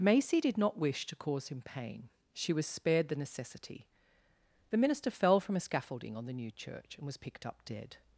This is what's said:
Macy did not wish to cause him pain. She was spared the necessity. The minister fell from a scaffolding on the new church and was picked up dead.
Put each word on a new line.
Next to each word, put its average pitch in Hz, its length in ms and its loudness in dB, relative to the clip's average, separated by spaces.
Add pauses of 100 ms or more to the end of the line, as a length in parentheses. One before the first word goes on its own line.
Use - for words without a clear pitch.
Macy 254 400 6
did 262 160 2
not 208 220 2
wish 143 260 0
to - 100 -10
cause 139 340 -4
him 127 120 -8
pain. 120 480 -10 (240)
She - 200 -2
was 156 120 2
spared 165 440 2
the 151 60 -2
necessity. - 720 -10 (840)
The 214 60 2
minister 262 340 2
fell 190 280 6
from 196 160 -2
a 180 40 2
scaffolding 120 580 -4
on 117 100 -6
the 127 60 -8
new 120 200 -6
church - 460 -12
and 143 80 -10
was 143 120 -6
picked - 280 -12
up - 200 -8
dead. 110 320 -10 (200)